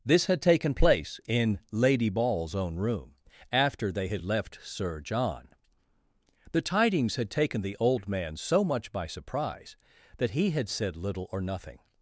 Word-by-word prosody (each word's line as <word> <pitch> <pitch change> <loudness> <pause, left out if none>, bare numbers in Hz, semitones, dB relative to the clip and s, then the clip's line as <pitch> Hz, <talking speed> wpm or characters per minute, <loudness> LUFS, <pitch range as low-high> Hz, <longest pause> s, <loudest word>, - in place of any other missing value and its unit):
This 170 +4 +6
had 185 0 +2
taken 165 -4 +5
place - - +3
in 110 -3 +2
Lady 120 +1 +4
Ball's 100 -7 -1
own 90 -4 -3
room, 105 0 -3 0.4
after 125 -5 +2
they 95 -1 -3
had 95 -2 -4
left 100 -3 -3
Sir 80 -4 -5
John. 110 - -3 1.0
The 165 - +3
tidings 185 - +2
had 115 -5 -2
taken 150 -8 0
the 100 +1 -5
old 120 -3 +2
man 85 -6 -4
so 185 +5 +3
much 125 - -2
by - - -4
surprise, - - -6 0.4
that - - 0
he 180 +7 +2
had 130 -10 -2
said 100 -6 -2
little 95 +1 -6
or 95 - -3
nothing. 95 0 -7
110 Hz, 165 wpm, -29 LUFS, 95-135 Hz, 1.0 s, This